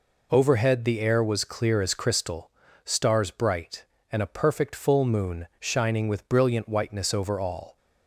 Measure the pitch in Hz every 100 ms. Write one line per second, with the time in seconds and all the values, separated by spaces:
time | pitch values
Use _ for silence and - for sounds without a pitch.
0 | _ _ _ 123 139 120 131 127 117 113
1 | 110 113 110 104 - - 113 110 92 -
2 | - - - 82 - _ _ _ - -
3 | 120 110 95 - 113 90 82 - _ _
4 | _ 110 101 - 156 - 147 - - 139
5 | 131 107 95 85 85 _ - 131 113 113
6 | 110 104 _ 127 131 117 107 107 - 101
7 | 92 107 92 98 95 87 - _ _ _